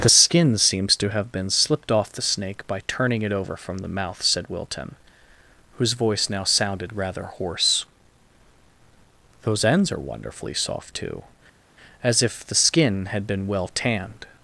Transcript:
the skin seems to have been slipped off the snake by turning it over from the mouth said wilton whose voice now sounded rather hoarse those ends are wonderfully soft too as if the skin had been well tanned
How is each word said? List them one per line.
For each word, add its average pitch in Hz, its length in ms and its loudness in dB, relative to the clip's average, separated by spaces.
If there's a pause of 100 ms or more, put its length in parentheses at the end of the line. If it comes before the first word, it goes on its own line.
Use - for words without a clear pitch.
the 120 80 6
skin 143 520 6
seems 95 400 2
to 101 100 0
have 104 240 -4
been 95 180 -4
slipped - 400 0
off 107 220 2
the - 100 -8
snake 95 460 -4
by 95 180 -4
turning 123 360 0
it 104 100 -2
over 92 240 -2
from 92 220 -8
the 92 100 -8
mouth 92 340 -6
said - 260 0
wilton - 460 -8 (800)
whose 120 200 0
voice 110 360 0
now 98 140 -4
sounded 92 480 0
rather 95 320 -4
hoarse - 600 -2 (1600)
those 110 220 0
ends 165 260 6
are - 80 -4
wonderfully 57 560 -8
soft - 400 -6
too - 300 -10 (800)
as 120 200 4
if - 200 -2
the - 120 -6
skin 101 500 4
had 101 220 -4
been 98 180 -2
well 98 300 0
tanned 110 500 -4 (180)